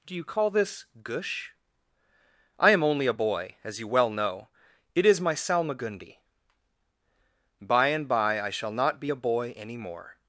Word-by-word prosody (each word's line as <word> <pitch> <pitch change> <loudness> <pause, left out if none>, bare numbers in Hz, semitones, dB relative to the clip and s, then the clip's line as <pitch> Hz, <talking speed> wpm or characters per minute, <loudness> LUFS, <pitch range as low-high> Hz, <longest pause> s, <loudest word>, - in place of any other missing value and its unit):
Do 185 - -11
you 170 - -6
call 215 +4 0
this 205 -1 -1 0.2
"gush"? - - -6 1.0
I 210 - +8
am 195 -7 +5
only 150 -2 +2
a - - +3
boy, 105 -5 -3
as 110 0 -8
you 110 - -9
well 125 0 +4
know; 105 0 -4 0.5
it 180 +5 +4
is 200 -3 +7
my 165 -3 0
salmagundi. 140 - -3 1.4
By 120 +6 +4
and 150 -1 -1
by 110 -1 +2
I 105 -1 -4
shall 110 +2 -5
not 125 +4 0
be 145 0 -3
a 145 - 0
boy 120 -1 -2
any 110 +3 -12
more. 85 -7 -13
125 Hz, 170 wpm, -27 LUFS, 110-160 Hz, 1.4 s, I